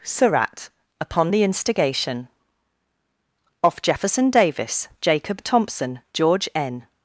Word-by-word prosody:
Surratt, - - 0 0.3
upon 165 +2 -1
the 210 0 +4
instigation 135 - -1 1.4
off 170 - +3
Jefferson 255 +7 +1
Davis, 170 - +2
Jacob 165 +5 0
Thompson, 170 - -1
George 170 +5 +2
N. 125 -6 -5
165 Hz, 95 wpm, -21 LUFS, 135-205 Hz, 1.4 s, the